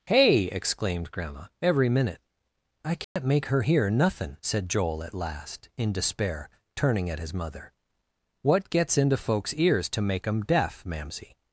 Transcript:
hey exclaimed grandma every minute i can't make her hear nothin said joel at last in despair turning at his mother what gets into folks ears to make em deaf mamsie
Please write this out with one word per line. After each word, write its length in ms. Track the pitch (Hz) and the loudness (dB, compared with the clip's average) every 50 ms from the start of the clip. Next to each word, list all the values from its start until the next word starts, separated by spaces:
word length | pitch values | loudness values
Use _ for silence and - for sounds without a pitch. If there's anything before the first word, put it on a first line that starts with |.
| _ | _
hey 400 | - 190 180 277 240 156 113 95 | 2 4 6 6 6 6 4 2
exclaimed 680 | 90 98 92 - - - - 110 95 87 87 85 - | 0 -4 -4 -4 -4 -4 -2 -2 -2 -2 -2 -4 -6
grandma 340 | - 87 85 76 73 69 82 - _ _ | -6 -6 -6 -6 -8 -10 -14 -16 _ _
every 260 | 170 180 165 139 131 | 0 2 4 4 4
minute 320 | 120 120 131 131 101 82 - _ _ _ _ _ _ _ _ _ _ _ _ - | 4 4 2 2 0 -2 -8 _ _ _ _ _ _ _ _ _ _ _ _ -6
i 120 | 156 170 | -6 -6
can't 300 | - - _ _ 135 127 | -6 -8 _ _ -4 0
make 200 | 131 139 147 143 | 2 2 2 2
her 140 | - 131 139 | 2 0 0
hear 300 | 107 135 170 151 107 98 | 2 4 4 4 4 4
nothin 480 | 107 120 156 190 - - - 71 69 _ | 4 4 2 2 0 -2 -8 -8 -8 _
said 280 | - - - 107 92 90 | -6 -4 -2 -2 -2 -2
joel 340 | - 107 92 82 80 78 80 | -2 0 0 0 -2 -4 -8
at 100 | - - | -8 -6
last 560 | 92 85 80 76 76 - - - - - _ _ | -6 -6 -6 -6 -10 -12 -14 -16 -16 -18 _ _
in 140 | - 113 107 | -4 -2 -2
despair 580 | 95 95 87 - - - 107 95 82 76 76 - _ _ _ _ _ | -2 -2 -4 -4 -2 -2 -4 -4 -4 -6 -10 -16 _ _ _ _ _
turning 340 | - - 139 117 98 90 87 | 0 0 2 2 0 0 -2
at 100 | 80 76 | -4 -6
his 140 | 82 78 80 | -8 -6 -6
mother 400 | 90 85 80 - - - - _ _ _ _ _ _ _ _ _ _ _ _ _ _ | -6 -6 -6 -8 -12 -18 -18 _ _ _ _ _ _ _ _ _ _ _ _ _ _
what 280 | - 135 170 196 196 - | 2 2 2 2 0 0
gets 280 | - 165 170 - - | 0 0 0 2 2
into 200 | 143 139 139 135 | 2 4 4 2
folks 360 | - - - 110 104 - - - | 0 0 0 -2 0 -2 -6 -2
ears 340 | 151 165 180 143 95 85 - | 0 2 2 2 2 0 -2
to 120 | - 113 | -2 -2
make 260 | 104 98 95 95 - | 0 0 0 -2 -2
em 160 | 110 107 110 104 | -2 -2 -2 0
deaf 420 | - 160 165 98 - - - - | 0 0 0 0 -2 -6 -10 -8
mamsie 500 | 92 82 78 76 76 - - - - - _ _ _ | -8 -6 -6 -8 -10 -12 -14 -16 -18 -20 _ _ _